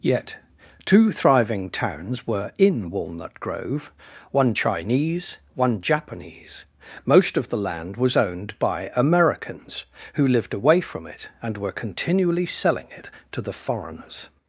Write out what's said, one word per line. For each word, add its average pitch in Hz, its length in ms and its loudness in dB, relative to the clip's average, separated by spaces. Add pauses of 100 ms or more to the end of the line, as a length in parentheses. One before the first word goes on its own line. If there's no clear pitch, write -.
Yet - 360 0 (460)
two 220 280 6
thriving 110 580 4
towns 95 560 -6
were 104 320 -2
in 135 320 2
Walnut 85 500 -8
Grove, 92 520 -6 (400)
one 131 240 2
Chinese, 127 840 -2 (180)
one 120 260 0
Japanese. - 800 -6 (420)
Most 156 300 6
of 139 140 -2
the 117 80 -2
land 92 400 -4
was 127 180 2
owned 98 440 0
by 95 360 -2
Americans, 143 880 0 (300)
who 143 120 2
lived 123 280 2
away 139 260 4
from 82 260 -10
it - 220 -14 (140)
and 110 160 -6
were 98 160 -4
continually 175 720 0
selling 123 460 -2
it - 180 -18 (220)
to 117 100 -4
the 101 120 -6
foreigners. 82 760 -8 (180)